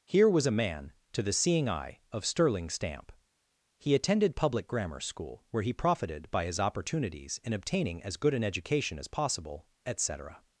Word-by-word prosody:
Here 210 +4 +8
was 160 -8 +5
a - - +3
man, 95 -11 -1 0.2
to - - -1
the 100 - -1
seeing 165 - +4
eye, - - -5
of - - -5
sterling 100 - +2
stamp: - - -5 0.7
"He 145 - +1
attended 200 +8 +4
public 150 -7 0
grammar 105 -11 -3
school - - -8
where 115 - 0
he 125 +3 -1
profited 80 - 0
by 85 - 0
his 90 +2 -3
opportunities 100 - -2
in 115 - -3
obtaining 105 - -2
as 100 -2 -6
good 150 0 +3
an 120 -4 0
education 110 - -1
as 70 - -9
possible, 75 -4 -3 0.2
et - - -5
cetera" - - -3
115 Hz, 180 wpm, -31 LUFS, -, 0.7 s, Here